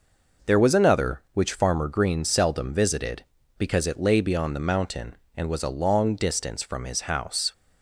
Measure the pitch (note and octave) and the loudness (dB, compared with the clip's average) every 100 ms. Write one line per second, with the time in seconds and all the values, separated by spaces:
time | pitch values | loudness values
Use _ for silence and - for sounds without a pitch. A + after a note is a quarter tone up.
0 | _ _ _ _ - G#2 B2 F#3 F#3 F#2+ | _ _ _ _ 2 4 6 6 6 4
1 | B1+ B1+ _ - F#2 - G2 E2 D2+ G#2 | 0 -6 _ -2 -2 2 2 2 0 2
2 | G2 E2 D#2 - E2+ C#2+ C2 D2+ G#2 D#2 | 2 2 0 2 2 0 -4 0 0 0
3 | A#1+ A#1 _ _ _ _ G2+ F#2 E2 - | -6 -8 _ _ _ _ -2 0 -2 -2
4 | F#2+ A2 G2 F2 D#2 C#2+ D#2+ F#2 F2+ - | 2 2 2 -2 -2 -2 -2 0 -2 -6
5 | A#1 - _ - E2 D#2+ C#2+ C2+ F2+ G#2 | -12 -16 _ -8 -4 -4 -4 -2 0 2
6 | A2 G#2 F#2 - C2 A1 - C2 B1+ B1 | 0 0 -2 -2 -6 -10 -8 -8 -6 -8
7 | - D2+ A#1 - - _ _ _ | -4 -6 -6 -6 -6 _ _ _